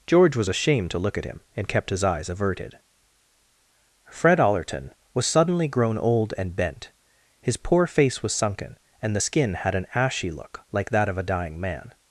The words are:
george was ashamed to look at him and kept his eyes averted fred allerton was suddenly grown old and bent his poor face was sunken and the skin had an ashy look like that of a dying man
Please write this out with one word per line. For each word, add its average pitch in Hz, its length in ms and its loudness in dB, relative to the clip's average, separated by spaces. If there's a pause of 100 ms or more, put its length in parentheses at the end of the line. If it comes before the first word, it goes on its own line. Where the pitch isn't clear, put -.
george 170 280 6
was 107 140 2
ashamed 98 440 0
to 87 80 -2
look 98 180 -2
at - 80 -6
him - 160 -10 (140)
and 101 120 -4
kept - 220 -2
his 98 140 0
eyes 87 260 0
averted 95 500 -4 (1300)
fred 165 300 4
allerton 90 540 0 (200)
was 120 140 0
suddenly 165 400 2
grown 113 300 0
old 113 400 2
and 92 180 -4
bent 87 360 -4 (500)
his - 160 -2
poor 175 280 2
face - 380 2
was 107 100 -4
sunken - 440 -4 (240)
and 110 120 -2
the 101 80 0
skin 113 360 0
had 92 180 -2
an 92 220 -2
ashy 123 340 -2
look - 320 -12 (100)
like 101 200 -2
that 104 180 2
of 90 80 -4
a 95 60 -4
dying 90 360 -4
man 90 360 -8 (160)